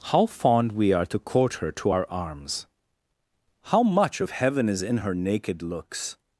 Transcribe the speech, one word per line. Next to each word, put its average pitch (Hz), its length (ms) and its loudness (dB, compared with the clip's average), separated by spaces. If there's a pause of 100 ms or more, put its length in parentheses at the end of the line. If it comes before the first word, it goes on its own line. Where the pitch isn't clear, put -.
How 180 200 4
fond 117 460 2
we 104 220 4
are 90 120 2
to 104 140 -4
court 127 360 0
her 80 180 -6
to - 180 0
our 92 200 0
arms! 78 580 -8 (960)
How 220 200 2
much 190 380 0
of - 80 -2
heaven 131 400 0
is 92 140 -2
in 117 160 -2
her 98 180 -2
naked 92 460 -2
looks! - 560 -10 (220)